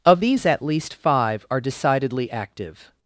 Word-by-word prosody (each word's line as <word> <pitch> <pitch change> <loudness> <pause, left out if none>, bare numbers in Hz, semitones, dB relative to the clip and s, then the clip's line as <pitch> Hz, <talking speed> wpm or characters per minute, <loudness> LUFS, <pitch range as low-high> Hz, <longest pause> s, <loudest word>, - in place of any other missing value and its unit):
Of 175 +3 +7
these 245 -2 +1
at 165 - +3
least 155 +2 -3
five 115 -7 +1
are 130 - -1
decidedly 135 -1 -1
active. 105 -7 -10
135 Hz, 155 wpm, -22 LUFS, 115-155 Hz, -, Of